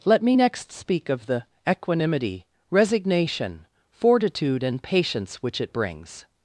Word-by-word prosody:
Let 220 +3 +5
me 250 +2 +5
next 250 -1 +3
speak 175 -7 -4
of 125 -5 -3
the 125 -2 -2 0.3
Equanimity, 155 - -1 0.3
Resignation, 180 - +1 0.2
Fortitude, 205 - +2
and 130 0 -2
Patience 130 - -1
which 125 -1 -4
it - - -6
brings. 85 -8 -6
155 Hz, 130 wpm, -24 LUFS, 120-195 Hz, 0.3 s, Let